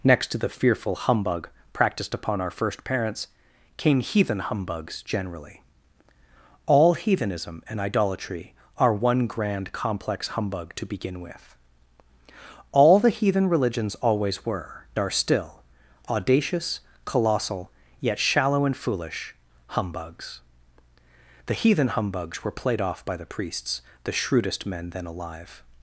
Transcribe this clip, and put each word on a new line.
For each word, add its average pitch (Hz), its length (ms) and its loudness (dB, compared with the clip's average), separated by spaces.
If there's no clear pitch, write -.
Next 131 280 4
to 117 80 -4
the 104 100 -2
fearful 110 460 0
humbug 95 540 0
practiced - 420 0
upon 101 260 -2
our 90 80 -2
first - 340 -4
parents, 117 440 -4
came 139 240 4
heathen 123 380 2
humbugs 90 640 -6
generally. 87 580 -6
All 156 280 6
heathenism 92 760 -2
and 110 100 -6
idolatry 101 720 -2
are 123 160 4
one 120 340 2
grand 104 440 -2
complex - 580 -4
humbug 95 460 -4
to - 120 -6
begin 95 340 -8
with. - 340 -16
All 156 280 10
the 233 100 6
heathen 190 380 2
religions 120 480 2
always 104 500 0
were, - 400 -6
are 98 120 0
still, - 520 -2
audacious, 131 720 0
colossal, 107 680 0
yet 110 180 -2
shallow 143 460 2
and 135 100 2
foolish, - 600 -6
humbugs. 82 720 -6
The 107 80 -2
heathen 156 340 4
humbugs 95 540 -4
were 104 80 -4
played 117 300 -4
off 92 240 -4
by 92 120 -4
the 82 80 -12
priests, - 560 -8
the 120 100 -4
shrewdest - 540 0
men 87 240 -6
then 87 160 -8
alive. 85 560 -12